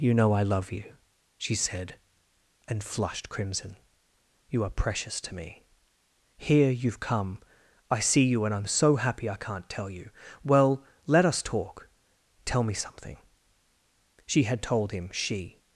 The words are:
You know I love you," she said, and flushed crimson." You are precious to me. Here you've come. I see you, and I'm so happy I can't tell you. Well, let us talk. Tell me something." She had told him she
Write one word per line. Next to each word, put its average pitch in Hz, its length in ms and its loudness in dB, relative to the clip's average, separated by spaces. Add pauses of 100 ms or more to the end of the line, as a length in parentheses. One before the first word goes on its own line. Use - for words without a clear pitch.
You 120 120 6
know 107 180 6
I 101 80 4
love 98 300 0
you," 104 240 -12 (420)
she - 160 -4
said, 92 460 -4 (680)
and 107 160 -4
flushed - 460 -6
crimson." 98 480 -8 (720)
You 117 140 0
are 95 80 -4
precious - 500 -4
to - 140 -12
me. 85 280 -14 (760)
Here 143 340 4
you've 123 280 -2
come. 101 400 -4 (520)
I 113 80 0
see 135 240 4
you, 123 200 2
and 107 120 0
I'm 101 100 -4
so 151 300 4
happy 117 340 -2
I 98 80 -6
can't 95 320 -10
tell 98 220 -8
you. 90 180 -14 (340)
Well, 135 400 4 (220)
let 160 180 6
us 175 200 0
talk. - 440 -6 (580)
Tell 123 180 0
me 110 100 0
something." - 460 -10 (1040)
She - 160 2
had 117 220 -2
told 110 280 0
him 92 200 -8
she - 500 -8 (140)